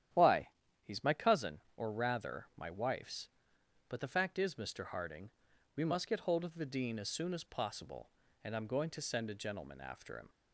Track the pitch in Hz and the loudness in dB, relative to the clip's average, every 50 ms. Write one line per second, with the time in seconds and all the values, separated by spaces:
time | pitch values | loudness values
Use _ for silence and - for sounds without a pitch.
0 | _ _ - 175 175 139 95 78 - - _ _ _ _ _ _ _ - 104 - | _ _ 8 10 10 10 10 8 2 -4 _ _ _ _ _ _ _ -8 -8 0
1 | - 139 156 - - 226 220 156 110 85 76 - _ - _ - 113 110 104 110 | 2 2 2 4 6 4 4 6 4 -4 -6 -8 _ -20 _ -4 -4 -4 -2 0
2 | 120 123 123 113 - 65 62 - - - _ - 78 85 - 98 113 131 117 - | 0 0 0 0 -2 -6 -8 -8 -10 -12 _ -10 -8 -8 -4 -2 -2 -2 -2 -2
3 | - - - - - - _ _ _ _ _ _ _ _ _ _ _ _ - 123 | -6 -10 -10 -10 -12 -14 _ _ _ _ _ _ _ _ _ _ _ _ -6 -6
4 | - 131 - 185 190 185 _ 190 190 190 - - 107 - - - 92 - - 92 | -6 0 2 0 0 2 _ -2 -2 -2 -2 -4 -6 -6 -6 -6 -8 -6 -4 -4
5 | 87 82 76 78 95 107 _ _ _ _ - _ _ _ _ - 156 160 170 180 | -4 -4 -8 -10 -14 -16 _ _ _ _ -20 _ _ _ _ -2 0 2 2 0
6 | - - 226 208 - 185 170 170 175 170 165 165 160 131 135 131 127 120 113 110 | 0 -2 -4 -2 2 2 2 2 0 -4 -6 -6 -6 -2 -2 -2 0 0 -2 -2
7 | 104 - - - 165 180 185 165 - _ - - 113 104 - - 95 - 71 62 | -4 -4 -4 -2 -2 -2 -4 -4 -6 _ -2 -2 -2 -2 -2 -8 -10 -10 -10 -12
8 | 53 - _ _ _ _ _ _ - 104 110 110 110 107 127 139 156 160 - 156 | -12 -16 _ _ _ _ _ _ -8 -4 -4 -4 -2 0 0 0 0 0 -4 -6
9 | 147 - - 117 113 107 104 98 - 107 101 98 73 69 69 67 67 65 64 - | -6 -2 -2 0 0 -2 -4 -4 -4 -4 -4 -4 -8 -10 -12 -12 -10 -10 -10 -10
10 | - - 57 57 55 - _ _ _ _ | -12 -12 -12 -12 -12 -14 _ _ _ _